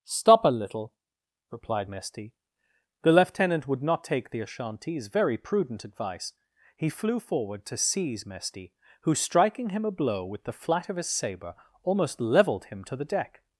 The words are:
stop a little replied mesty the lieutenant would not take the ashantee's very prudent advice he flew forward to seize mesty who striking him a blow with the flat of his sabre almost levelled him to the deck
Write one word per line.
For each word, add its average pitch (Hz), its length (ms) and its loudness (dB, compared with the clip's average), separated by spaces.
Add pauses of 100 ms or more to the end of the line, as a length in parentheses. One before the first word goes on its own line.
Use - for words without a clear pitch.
stop - 420 8
a 156 40 10
little 110 440 -2 (580)
replied 101 400 -4
mesty 101 440 -12 (720)
the 160 80 6
lieutenant 175 560 2
would 135 160 -2
not 160 220 -2
take 131 260 -4
the 113 120 -6
ashantee's 113 680 -8
very 151 300 0
prudent 139 480 -4
advice 98 500 -10 (420)
he 156 140 -2
flew 233 300 -2
forward 104 460 -6
to 123 120 -8
seize 135 480 -2
mesty 95 480 -12 (280)
who 156 140 2
striking 214 540 2
him 214 160 -4
a 214 60 -2
blow 107 340 0
with 101 180 -10
the 120 80 -6
flat 170 380 -2
of 185 80 -6
his 170 120 -6
sabre 90 460 -6 (280)
almost 180 360 0
levelled 123 460 2
him 98 180 -12
to - 120 -8
the 139 100 -6
deck - 360 -6 (180)